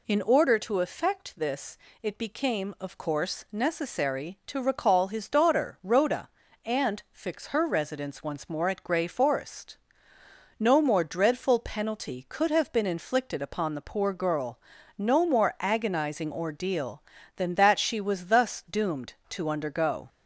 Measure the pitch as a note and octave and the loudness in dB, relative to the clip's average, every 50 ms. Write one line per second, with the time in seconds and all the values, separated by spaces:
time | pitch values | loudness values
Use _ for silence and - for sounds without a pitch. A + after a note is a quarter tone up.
0 | _ - G#3 G#3 - G#3 B3 C#4+ E4 C#4 A#3 G#3 - - G#3+ F#3 F3+ F3+ - - | _ 0 0 0 4 4 6 6 6 6 4 2 2 -2 -2 -2 -2 -2 -4 -2
1 | E4 F4+ G4+ - _ - - - D#3 D3 C3+ - - - - _ - - - _ | -2 -2 -2 -2 _ -20 -6 -4 -2 -2 -2 -6 -10 -18 -18 _ -20 -20 -20 _
2 | - G#3+ G3+ _ A3+ G3+ _ - C#4 C4 A#3 G3+ F#3+ G3+ - _ F#3+ F3+ - - | -6 -6 -4 _ -8 -8 _ -4 -2 -2 -2 -2 -4 -6 -6 _ -12 -12 -12 -6
3 | - F3 D#3 D3+ E3+ F#3 - - - _ - G#3 A#3+ D#4 D#4+ - D4+ - - - | -4 -2 0 0 -2 -4 -6 -10 -12 _ -4 -2 -2 -2 -2 -4 -8 -6 -4 -2
4 | D3 C#3 C3+ C3+ C#3+ E3+ G3 _ _ - - C#4 B3 C4 C4 - - A3+ F#3 F3+ | -2 -2 -2 -4 -6 -8 -12 _ _ -8 -6 -2 -2 -2 -2 0 2 4 4 4
5 | F#3 F#3+ G#3 A3 G3+ - - D4 D#4+ E4+ C#4+ F3 B2+ - - _ - F#3 A3+ C4+ | 2 0 -4 -8 -6 0 2 4 4 4 4 2 -2 -2 -10 _ -2 2 4 4
6 | D#4 C4+ E3+ A2+ - _ _ _ _ _ _ _ _ A3+ A#3+ C4+ C#4+ A3 G3+ - | 4 2 -2 -4 -6 _ _ _ _ _ _ _ _ -4 -2 0 0 0 -2 -4
7 | - _ _ - - F#3 D#3+ - - - - D4 E4+ D#4 A3 D#3+ D3+ - D#3 C#3 | -10 _ _ -8 -8 -8 -8 -8 -10 -4 0 0 0 2 0 -2 -2 -2 -6 -6
8 | C#3+ C#3+ C#3 - - D3+ D3 C#3+ - - E3 D#3 E3 F#3 F#3+ - _ - F3 E3 | -6 -8 -8 -8 -8 -6 -6 -6 -8 -8 -4 -2 0 -2 -2 -4 _ 0 0 0
9 | E3+ E3+ - - B3+ D4 C#4 - - - - - - - - _ _ _ _ _ | 0 -2 0 2 2 2 2 0 -4 -10 -16 -18 -18 -18 -20 _ _ _ _ _
10 | _ _ _ - - - - - - _ _ _ G#3+ A#3 C4 D#4 D4+ C4+ G#3+ F3+ | _ _ _ -20 -20 -20 -20 -20 -20 _ _ _ 2 4 4 6 6 4 4 2
11 | E3 D3+ - F3 G3 A3+ B3 A#3+ - - B3 A#3 A#3+ - - G#3+ G#3 A3 G#3+ - | 2 0 0 2 2 2 2 2 2 2 2 2 _ -6 -6 -4 -4 -4 -6 -8
12 | - - B2+ B2+ - _ - - D#4 D#4+ D4+ E4 D4 - - A#3 G#3 G3 E3+ E3+ | -8 -10 -10 -10 -12 _ -2 -2 0 2 2 2 0 2 -2 -2 0 0 -2 -4
13 | - - - C4 B3+ _ - C#3 C#3+ - - - E3 D#3 D3+ C#3+ _ - - G#3 | -4 -2 -2 -2 -2 _ -6 -6 -6 -6 -4 -4 -2 -2 -4 -6 _ -8 -4 -2
14 | G3 G3+ F#3+ F3 F#3 F3+ E3 D3 C3 A#2+ - _ _ _ - - - - _ - | -2 -2 -2 0 0 0 0 0 -2 -4 -8 _ _ _ -20 -20 -20 -20 _ -4
15 | G3+ A3+ C4 D#4+ F4 F4 C#4+ A3+ G#3 E3 - _ - F#3+ A3 A3+ A3+ G#3 F#3 D#3+ | 0 2 4 4 4 4 4 4 4 2 2 _ -2 0 0 0 0 -2 0 0
16 | D3+ D3+ D3+ - D#3+ D#3 - D#3+ E3 D#3+ D3+ - F#3 F#3+ F#3+ D#3+ C3+ A#2+ G#2+ - | -2 -2 -4 -4 -6 -6 -4 -4 -4 -6 -6 -6 -4 -2 -2 -2 -2 -4 -8 -12
17 | _ _ - - - - _ - F#3 F3 F3+ F3+ G3 G#3 G3+ - - - A#3 G#3+ | _ _ -20 -20 -20 -20 _ -4 -4 -2 4 6 6 6 6 4 0 -4 -4 -4
18 | G3 G3+ G3+ F3+ F3+ F3+ A3 A#3+ A#3+ - - - _ - - G#3 G#3+ F#3+ D#3 C3+ | -2 -2 -4 -4 2 4 4 4 4 2 -4 -14 _ -6 -4 -2 0 0 -2 -4
19 | A#2+ - - _ _ _ - - E3 D3+ D3+ D3+ D#3 D3+ C#3 - E3 D3+ C3 C#2+ | -6 -10 -14 _ _ _ -8 -4 -4 -2 -2 -2 -4 -4 -2 0 0 0 0 -4
20 | A2+ A#2+ _ _ _ | -8 -14 _ _ _